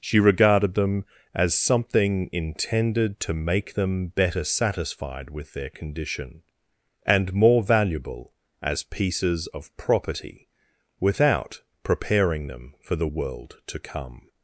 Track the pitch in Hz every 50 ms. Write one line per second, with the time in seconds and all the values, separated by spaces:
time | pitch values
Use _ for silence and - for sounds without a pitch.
0 | - - - 104 101 104 92 - 110 107 104 101 101 92 95 104 101 98 101 101
1 | 98 _ _ - _ _ _ - 90 87 - - - - 131 120 117 _ - 113
2 | 101 101 98 95 92 - - 87 80 80 78 - - - 113 113 113 113 107 117
3 | 113 107 101 _ - - 85 80 80 85 90 104 - - - - 98 95 95 92
4 | 92 85 - - 95 90 - 90 76 - - - 117 104 98 90 78 - - _
5 | - 67 65 67 67 67 73 76 69 - - - 69 65 _ - 82 76 73 80
6 | 78 - - - 69 64 - 80 _ _ _ _ _ _ _ _ _ _ _ _
7 | _ - 101 98 95 92 92 98 107 117 120 120 101 101 117 110 104 95 80 76
8 | 64 67 62 60 60 - _ _ _ _ _ _ - 71 73 - - _ - -
9 | 101 92 87 - - 87 85 82 80 - - 73 71 - _ - - - 120 98
10 | - - 73 - - - - - _ _ _ _ _ _ _ _ _ _ _ _
11 | 92 98 95 - 143 147 110 67 50 - - - _ _ _ _ _ - 90 -
12 | - - 107 104 98 87 80 76 76 69 64 60 62 67 - _ _ - 92 78
13 | 82 76 73 78 71 67 64 60 58 - - _ _ - - - - - - 80
14 | 67 64 60 53 _ _ _ _